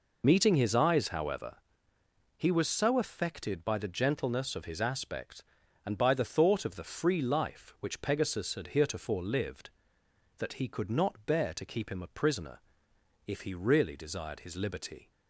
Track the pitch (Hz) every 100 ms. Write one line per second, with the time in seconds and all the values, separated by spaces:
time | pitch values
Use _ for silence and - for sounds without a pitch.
0 | _ _ 127 190 220 160 117 117 160 165
1 | 107 80 73 69 58 - _ _ _ _
2 | _ _ _ _ 165 165 156 - 220 254
3 | - - 170 - - 90 113 107 98 -
4 | 131 151 131 123 139 90 82 80 117 131
5 | - 69 62 - _ _ _ _ - 101
6 | 127 131 117 - 170 202 - - - -
7 | 170 185 123 147 135 - - _ 98 -
8 | - 147 151 110 90 - 85 139 147 90
9 | - 98 90 131 78 65 - _ _ _
10 | _ _ _ _ - - 123 - 101 123
11 | 190 - - 160 107 85 95 117 107 95
12 | 85 - 151 117 73 60 _ _ _ _
13 | _ _ - 98 98 90 101 151 98 71
14 | 76 90 78 73 87 85 101 82 - 73
15 | _ _